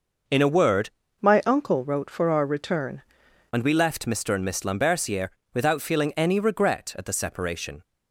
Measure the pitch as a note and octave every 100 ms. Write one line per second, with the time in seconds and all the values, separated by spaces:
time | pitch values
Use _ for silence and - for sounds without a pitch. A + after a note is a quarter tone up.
0 | _ _ _ C#3 C#3+ E3+ D3 G2 A2 _
1 | _ _ G3+ G#3 - C#4 C#4+ D3+ C3 C#3+
2 | C#3 - E3 D#3 C#3+ D3 - E3+ C3 C#3
3 | _ _ _ _ _ A#2+ B2+ D#3+ E3 -
4 | - A2 - G2 F#2+ F#2 G#2 G2 D3+ F3
5 | - G2 F#2 _ _ B2 D3 D#3 - D#3+
6 | D3 D#3 E3 G3 A3 - G3 G#2 - -
7 | - - F2 - F2+ E2+ - D2 _ _
8 | _